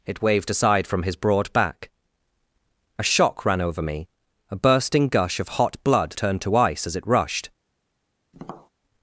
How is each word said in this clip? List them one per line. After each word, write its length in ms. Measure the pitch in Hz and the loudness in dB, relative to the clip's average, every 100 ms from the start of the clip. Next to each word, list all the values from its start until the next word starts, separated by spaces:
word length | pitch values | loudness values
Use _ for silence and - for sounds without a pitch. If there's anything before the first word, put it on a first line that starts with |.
It 160 | - 98 | -8 -2
waved 280 | 110 104 - | 2 2 0
aside 380 | 101 110 101 90 | 0 4 2 2
from 160 | 92 | -2
his 120 | 90 | -2
broad 360 | 85 107 101 101 | -2 2 2 2
back. 360 | 120 92 - - _ _ _ _ _ _ _ _ _ _ - | 0 -2 -6 -20 _ _ _ _ _ _ _ _ _ _ -6
A 60 | |
shock 420 | 107 - 170 - | -2 2 2 0
ran 160 | 104 92 | -2 0
over 200 | 87 82 | -2 -4
me 260 | 80 76 82 _ _ _ _ | -6 -6 -10 _ _ _ _
a 40 | 98 | 0
bursting 500 | 131 131 - 151 139 | 2 2 2 0 2
gush 320 | 113 90 - | 2 0 -4
of 80 | 92 | -6
hot 300 | - 123 - | 0 -2 0
blood 300 | 135 120 82 | 0 0 0
turned 280 | - 101 95 | -4 -2 -2
to 140 | 98 113 | 0 2
ice 300 | 110 76 - | 2 -2 -6
as 80 | |
it 120 | 85 - | -8 0
rushed. 420 | 120 82 - - _ _ _ _ _ _ _ _ - - - _ _ _ _ | 0 0 -6 -10 _ _ _ _ _ _ _ _ -18 -16 -18 _ _ _ _